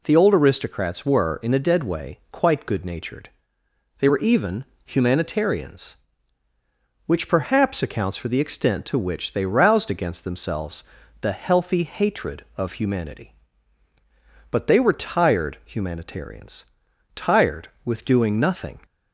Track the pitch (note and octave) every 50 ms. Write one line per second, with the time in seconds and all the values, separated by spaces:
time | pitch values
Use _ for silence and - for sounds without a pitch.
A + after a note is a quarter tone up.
0 | _ - D3 D#3+ F#3 G#3 G3+ F3 D3 C#3 C3 - - A#2+ - - F#2+ F2 F2 -
1 | - C#3 C#3 A#2 F2 D#2+ D#2 - - A#2 B2+ C#3 C#3 E3+ E3+ F3+ C#3+ G2+ E2+ D#2
2 | C#2+ C2 - _ _ _ - - - E3+ D#3 C#3+ - - G#2+ F2 E2+ F2+ F2 D#2+
3 | - - - - - - _ _ _ _ _ _ _ _ _ _ _ _ _ _
4 | C3+ C#3 - - - A3+ A#3+ F#3+ A2+ F2+ F2+ A2 C3 _ _ _ _ - - C#3
5 | B2 B2 C3 D#3 E3 - - G#3+ G#3+ G#3 C3 E2 C#2 - F2+ F#2 - - - _
6 | _ _ _ _ _ _ _ _ _ _ _ _ _ _ _ _ _ _ _ _
7 | _ - E3 E3 - - - D#3+ C3+ - B3+ C4+ C#4 C4+ - - - - - A2+
8 | G2+ G2 - - - A2+ A#2 C3 D3 - - - - B2+ G2 E2+ - - - C3
9 | F#2+ F2+ E2 - - - - G2+ F#2+ F#2 G2+ B2 D#3+ - D3 G#2+ - - G2+ -
10 | F#2+ F2 E2 - _ F2+ F2+ - - - E2 D2+ D#2 D2 - - - _ - -
11 | - _ _ _ - G#2+ G2 - - - F3+ F3+ F3 - F#3+ F3 E3+ - - -
12 | G3+ G#3 G3+ - - D#2+ D2 D#2 - _ _ - F#2+ F#2 - - A2 G2+ G2+ F#2
13 | E2+ D2 - - - - _ _ _ _ _ _ _ _ _ _ _ _ _ _
14 | _ _ _ _ _ _ _ - - - - A#2 - - D#3+ A#3+ C4 A3 - -
15 | - - - F3 F3 D#3 A#2 F2+ D#2 C#2+ C#2 - _ - - A#2 G2 F2+ E2+ E2
16 | E2 - - F#2+ C#2+ - G#1+ - - - - - - _ _ _ _ _ _ _
17 | _ _ _ - - - F#3 A3 D#3+ F2 D2 D#2+ - - _ _ _ A#2+ A#2 -
18 | - - B2+ B2 A#2 G#2+ G#2 G#2+ C3 F3+ F3+ - - D2+ - - _ _ _ _
19 | _ _